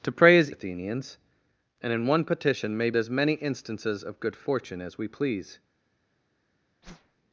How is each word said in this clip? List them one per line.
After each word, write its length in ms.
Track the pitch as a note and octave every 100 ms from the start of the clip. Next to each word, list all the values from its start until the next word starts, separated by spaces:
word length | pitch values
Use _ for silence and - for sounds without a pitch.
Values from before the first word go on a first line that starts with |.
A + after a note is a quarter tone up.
To 80 | -
pray 260 | - E3+ F3
is 140 | D3
Athenians; 680 | - G2+ F2+ F#2+ A#2+ C#3 - _ _ _ _ _ _
and 80 | A#2+
in 160 | A#2 A#2+
one 160 | D#3+
petition 540 | D#3+ E3+ D3 B2+ G#2+ G#2+
may 140 | A#2
as 160 | A#2 A2
many 220 | C3 D3
instances 720 | D3+ D3 B2+ - A2 A2+ G2+
of 160 | - F#2
good 160 | A2+ -
fortune 440 | - C3 - F2+
as 160 | F2+ -
we 120 | A2
please. 500 | - C#3+ G2+ F2 - _ _ _ _ _ _ _ _ _ _ _ _ - E3+ _ _ _